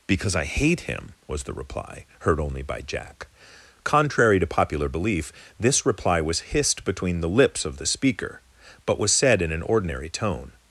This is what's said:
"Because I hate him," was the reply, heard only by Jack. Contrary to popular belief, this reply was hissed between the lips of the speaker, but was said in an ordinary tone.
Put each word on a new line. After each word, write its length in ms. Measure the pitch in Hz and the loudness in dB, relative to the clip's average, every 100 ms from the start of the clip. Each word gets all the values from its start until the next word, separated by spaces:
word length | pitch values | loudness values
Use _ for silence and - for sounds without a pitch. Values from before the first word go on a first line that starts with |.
| - | 0
"Because 280 | 95 107 | 0 0
I 100 | 90 | -2
hate 360 | 73 - 151 175 | -2 0 2 0
him," 320 | - 57 - - - | -4 -8 -10 -20 -10
was 160 | 71 | -8
the 100 | - | -8
reply, 520 | - 65 - - - - _ | -10 -8 -10 -10 -16 -18 _
heard 180 | - 76 | 0 0
only 220 | 73 67 | 0 -6
by 200 | 69 60 | -6 -8
Jack. 460 | 73 - - - - _ - - - _ | -8 -8 -10 -18 -20 _ -20 -20 -20 _
Contrary 560 | - 151 151 - 113 98 | 0 2 2 4 6 6
to 80 | 90 | 4
popular 420 | - 90 76 71 | 0 0 0 -2
belief, 420 | 80 104 87 - - - - | -2 -2 -2 -4 -16 -20 0
this 260 | 117 139 | 2 2
reply 360 | 135 110 98 85 | 0 0 2 2
was 300 | 78 85 - | 2 -2 -2
hissed 320 | 151 139 - | 0 0 -2
between 380 | - 92 92 87 | -4 -2 -2 -2
the 80 | 82 | 0
lips 360 | 107 135 - | 4 4 2
of 120 | - 67 | -8 -6
the 80 | |
speaker, 560 | - - 135 - - - _ _ - - | -6 0 0 0 -8 -12 _ _ -20 -8
but 140 | - - | -4 0
was 120 | 104 | 2
said 300 | - 135 104 | 4 4 4
in 100 | 82 | 2
an 100 | 80 | -2
ordinary 480 | - 113 90 67 80 | 0 0 0 -6 -8
tone. 440 | - 107 62 60 - _ | -4 -4 -4 -10 -20 _